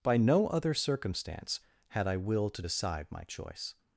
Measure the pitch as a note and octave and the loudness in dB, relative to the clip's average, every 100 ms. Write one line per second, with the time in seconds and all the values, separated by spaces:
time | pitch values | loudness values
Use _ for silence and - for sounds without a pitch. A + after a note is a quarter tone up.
0 | - A#2+ A2+ E3+ G#3+ E3 D#3+ D3+ - C#3 | 4 6 8 6 4 0 0 -2 -2 -2
1 | F#2+ F2 - E2+ - - _ _ _ G#2+ | -2 -4 -6 -10 -8 -10 _ _ _ -2
2 | F#2+ F#2+ G2 A2 G#2 - F2 - F#2+ D#2 | 0 0 0 0 0 -2 -6 -4 -2 -4
3 | D2+ E2 E2+ - - - - - _ | -6 -12 -10 -10 -10 -10 -12 -14 _